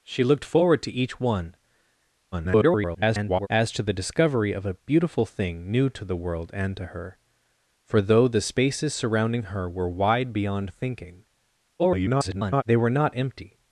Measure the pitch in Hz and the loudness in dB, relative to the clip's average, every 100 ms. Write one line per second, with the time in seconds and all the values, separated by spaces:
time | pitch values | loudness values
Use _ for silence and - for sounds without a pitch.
0 | - - 123 143 - 160 175 147 - 127 | -8 -2 2 2 2 2 4 2 0 -4
1 | 127 - 127 101 85 _ _ _ _ _ | -4 -2 -2 -2 -4 _ _ _ _ _
2 | _ _ _ - 82 107 104 107 95 85 | _ _ _ -6 2 4 4 2 -2 0
3 | 110 107 104 95 101 110 113 - 104 98 | 0 0 0 0 2 0 0 -2 -4 -4
4 | 95 - 165 127 104 98 95 92 - 156 | -4 0 0 2 0 -2 -6 -8 0 0
5 | 165 - 110 - 92 82 87 120 139 - | 2 -2 -2 -2 -4 -6 -2 0 0 -2
6 | 95 90 87 82 82 98 98 95 90 87 | -6 -4 -4 -6 -6 -4 -4 -4 -10 -10
7 | 87 - _ _ _ _ _ _ _ 110 | -12 -16 _ _ _ _ _ _ _ 0
8 | 98 110 127 113 - - 135 - 151 - | 4 4 6 2 0 0 0 0 -6 -4
9 | 120 110 110 120 98 98 90 90 90 87 | -2 0 0 -2 -4 -6 -6 -2 -4 0
10 | 101 120 131 107 101 101 98 - 131 120 | 2 2 0 -2 -2 -2 -6 -6 -8 -8
11 | 90 90 _ _ _ _ _ - 180 95 | -14 -20 _ _ _ _ _ -2 0 2
12 | 98 135 98 92 104 139 - 117 117 135 | 2 0 0 -4 0 0 2 2 4 2
13 | 147 120 131 - - _ _ | 0 -2 -4 -6 -18 _ _